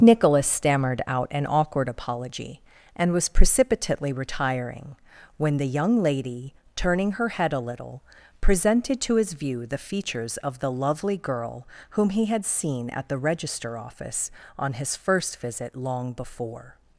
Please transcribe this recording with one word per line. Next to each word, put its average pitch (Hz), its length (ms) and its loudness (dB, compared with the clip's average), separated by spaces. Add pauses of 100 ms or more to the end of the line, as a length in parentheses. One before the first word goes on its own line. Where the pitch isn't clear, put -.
Nicholas 180 440 8
stammered 135 580 0
out 127 240 -2
an 143 160 -4
awkward 143 440 0
apology, 120 720 -10 (340)
and 175 160 2
was 170 160 0
precipitately - 840 6
retiring, 131 840 -4 (400)
when 147 220 0
the 139 100 0
young 175 340 2
lady, 135 520 -2 (200)
turning 185 380 0
her 233 160 -2
head 165 240 -2
a 139 80 -2
little, 123 420 -10 (380)
presented 226 640 4
to 233 140 0
his 202 180 2
view 131 320 -6
the 135 120 -4
features 123 600 -6
of 131 220 -8
the 135 120 -2
lovely 151 460 -2
girl 120 500 -6 (220)
whom 208 220 2
he 214 160 0
had 214 180 -2
seen 123 460 -4
at - 180 -8
the 139 80 -2
register 139 600 -4
office 113 540 -8 (260)
on 139 140 -2
his 131 240 -6
first - 420 -2
visit 120 380 -10
long 127 380 -6
before. 123 640 -12 (200)